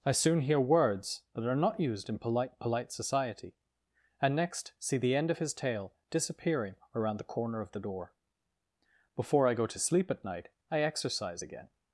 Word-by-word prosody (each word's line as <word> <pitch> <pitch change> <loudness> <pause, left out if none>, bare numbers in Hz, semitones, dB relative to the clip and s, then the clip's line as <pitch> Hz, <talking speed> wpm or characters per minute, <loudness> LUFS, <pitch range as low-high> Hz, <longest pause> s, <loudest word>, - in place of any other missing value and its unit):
I 135 - +3
soon 160 +4 +5
hear 145 +1 +4
words 130 - +3
that 115 - -4
are 125 +1 +2
not 205 +9 +2
used 115 - -2
in 110 - -3
polite 120 +3 -1
polite 120 +1 -2
society, 120 0 -2 0.7
and 140 0 +3
next 170 +2 -2
see 135 - 0
the 125 +1 +3
end 150 +4 +2
of 170 - +1
his 160 -3 -1
tail 115 -11 -3 0.2
disappearing 160 - -1 0.2
around 110 -2 0
the - - -11
corner 115 -1 -2
of 105 -1 -9
the 105 - -7
door. 95 -3 -8 1.0
Before 140 -3 +4
I 125 - +4
go 115 -1 +1
to - - -10
sleep 180 +2 +3
at - - -4
night 90 -2 -8 0.2
I 155 - +2
exercise 150 0 -1
again. - - -13
125 Hz, 185 wpm, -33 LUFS, 110-155 Hz, 1.0 s, soon